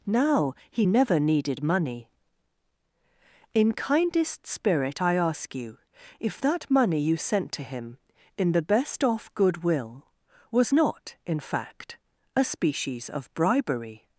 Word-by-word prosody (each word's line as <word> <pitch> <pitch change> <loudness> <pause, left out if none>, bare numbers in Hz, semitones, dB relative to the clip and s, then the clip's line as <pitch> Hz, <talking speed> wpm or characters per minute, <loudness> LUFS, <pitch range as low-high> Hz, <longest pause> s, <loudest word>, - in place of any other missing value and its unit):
Now, 240 - +2 0.2
he 220 -2 +1
never 205 - +4
needed 145 -2 +1
money. 150 -8 -1 1.4
In 220 0 +4
kindest 330 +5 0
spirit, 145 -6 -1
I 175 0 +3
ask 165 -5 -1
you 120 -2 -8 0.4
if 225 - -4
that 300 +3 -1
money 245 - +4
you 160 +2 +2
sent 195 +4 -2
to 145 - -5
him 125 -2 -10 0.4
in 180 -3 +2
the 170 0 +3
best 225 - 0
off 230 -3 0
good 185 -4 +2
will 135 -5 -2 0.5
was 250 +3 +3
not, 310 +1 +2
in 160 -3 -2
fact, 470 - -7 0.4
a 265 - +4
species 140 - -2
of 145 -3 -8
bribery? 140 - -1
175 Hz, 135 wpm, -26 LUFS, 140-235 Hz, 1.4 s, never